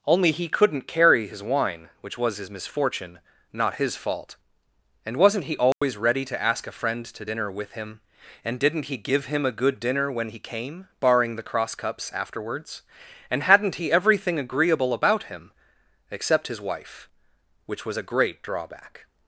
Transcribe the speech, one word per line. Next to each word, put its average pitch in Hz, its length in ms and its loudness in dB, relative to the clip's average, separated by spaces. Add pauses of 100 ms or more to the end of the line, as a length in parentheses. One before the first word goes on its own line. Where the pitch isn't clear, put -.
only 170 260 6
he 160 180 -4
couldn't 160 380 2
carry 156 400 6
his 95 160 -12
wine, 101 460 0 (120)
which - 160 -10
was 117 200 0
his 98 140 -8
misfortune, 95 720 -4 (320)
not 113 240 0
his 131 200 -2
fault. 90 420 -6 (680)
And 117 120 -6
wasn't 190 280 6
he 131 120 -4
always 127 400 2
ready 120 280 0
to 104 160 -6
ask 113 260 0
a 107 60 -12
friend 117 320 -4
to 110 200 -12
dinner 107 280 -4
with 101 220 -4
him? 107 280 -10 (440)
and 120 140 -2
didn't 147 280 2
he 139 100 -4
give 127 300 0
him 147 200 -2
a 127 60 2
good 117 260 2
dinner 135 320 0
when 117 200 -2
he 107 120 -10
came, 135 480 -10 (140)
barring 123 340 4
the 110 80 -8
cross 113 320 -2
cups - 380 -6
afterwards? 110 680 -8 (460)
And 143 140 0
hadn't 202 320 4
he 160 160 -2
everything 180 480 2
agreeable 131 540 0
about 185 300 0
him, 87 280 -14 (580)
except 151 380 0
his 107 140 -8
wife? - 480 -10 (560)
which - 200 -8
was 107 120 -4
a 101 60 -6
great 117 380 -8
drawback. - 680 -12 (200)